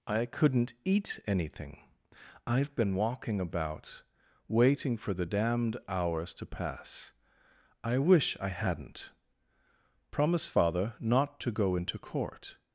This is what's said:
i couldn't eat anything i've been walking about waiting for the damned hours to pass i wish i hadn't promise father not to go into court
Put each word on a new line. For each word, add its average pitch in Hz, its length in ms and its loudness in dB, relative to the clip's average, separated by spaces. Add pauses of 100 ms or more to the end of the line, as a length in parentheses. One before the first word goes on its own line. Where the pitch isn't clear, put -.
i 110 200 0
couldn't 127 460 2 (100)
eat 196 440 0
anything 78 560 -2 (640)
i've 131 280 0
been 101 200 2
walking 110 440 0
about 85 640 -4 (440)
waiting 123 500 4
for - 160 -4
the 90 120 0
damned 113 540 0 (120)
hours 87 460 -2
to - 120 -10
pass - 680 -8 (720)
i 120 140 0
wish 160 400 4
i 98 100 -4
hadn't 87 600 -4 (1000)
promise 156 360 2
father 90 520 2
not 127 420 0
to 123 100 -2
go 101 260 2
into 90 240 -2
court - 580 -8 (180)